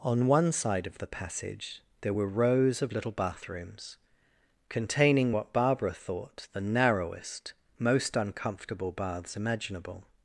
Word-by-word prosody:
On 120 0 +2
one 155 +5 +6
side 100 - 0
of - - -14
the - - -7
passage - - -8 0.2
there 100 - -1
were 100 0 0
rows 120 +5 +3
of 135 -3 -2
little 110 0 -3
bathrooms, 90 -2 -7 0.7
containing 130 +2 +4
what 105 -1 -2
Barbara 125 +2 +2
thought - - -9
the 100 - -6
narrowest 105 -4 +1 0.3
most 125 +1 +2
uncomfortable 100 -3 -4
baths 90 -1 -6
imaginable. 110 -4 -5
115 Hz, 130 wpm, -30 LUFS, 100-125 Hz, 0.7 s, one